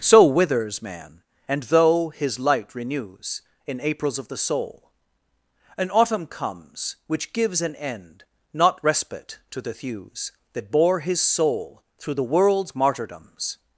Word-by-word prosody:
So 220 - +11
withers 130 - +2
man, 85 -6 -13 0.3
and 140 +1 -1
though 165 +3 +5
his 140 -6 -4
light 130 -6 +1
renews 120 -5 -6 0.2
In 130 -3 -6
Aprils 150 -1 -2
of 135 -4 -10
the - - -8
soul, - - -3 0.9
an 185 -1 -2
autumn 220 -3 +3
comes 85 - -7
Which 160 0 -4
gives 225 -7 +1
an 165 -3 -3
end, 110 - -10 0.3
not - - +3
respite, - - -1
to - - -7
the - - -7
thews 110 -8 -8 0.2
That 100 - -9
bore 170 +4 +4
his 180 +2 0
soul 160 -2 +1 0.2
through 145 - -6
the 135 - -1
world's 190 +5 +2
martyrdoms. 120 -11 -2
145 Hz, 145 wpm, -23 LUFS, 115-170 Hz, 0.9 s, So